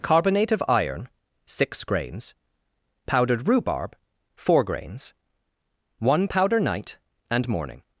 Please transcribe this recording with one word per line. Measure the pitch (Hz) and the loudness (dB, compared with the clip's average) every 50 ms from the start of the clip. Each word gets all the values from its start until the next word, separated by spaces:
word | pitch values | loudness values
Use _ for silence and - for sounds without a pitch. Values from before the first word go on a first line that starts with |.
Carbonate | - - 160 165 170 196 190 202 214 - | 2 4 4 4 4 4 2 2 2 0
of | 226 185 - | 0 -2 2
iron, | - 123 110 87 69 67 78 120 - _ _ _ _ _ _ _ | 2 2 2 2 0 -4 -8 -10 -12 _ _ _ _ _ _ _
six | - - - 139 - - - - | -4 0 0 0 0 -2 -6 -2
grains; | - 104 85 71 62 71 104 - - - _ _ _ _ _ _ _ _ _ _ _ _ _ _ | -2 -2 -2 -2 -6 -8 -8 -8 -8 -10 _ _ _ _ _ _ _ _ _ _ _ _ _ _
powdered | - 139 127 123 120 123 117 127 | -2 0 0 2 2 0 0 2
rhubarb, | 180 254 247 - - 78 65 80 - - _ _ _ _ _ _ _ _ | 2 2 2 2 -2 -4 -4 -6 -10 -12 _ _ _ _ _ _ _ _
four | - - - 170 147 113 | -4 2 4 4 4 4
grains: | 95 82 - - 76 98 135 - - _ _ _ _ _ _ _ _ _ _ _ _ _ _ _ _ _ _ | 2 -4 -6 -6 -12 -12 -10 -12 -12 _ _ _ _ _ _ _ _ _ _ _ _ _ _ _ _ _ _
one | 110 123 143 165 196 | 2 2 2 2 0
powder | 190 - 190 190 196 226 226 | 0 2 0 2 2 2 0
night | 185 117 87 98 101 - - _ _ _ _ _ _ _ | 0 0 -2 -4 -6 -10 -16 _ _ _ _ _ _ _
and | 117 123 123 | -2 -2 0
morning. | 123 107 85 76 64 58 65 _ _ _ _ | 0 -2 -4 -4 -6 -10 -16 _ _ _ _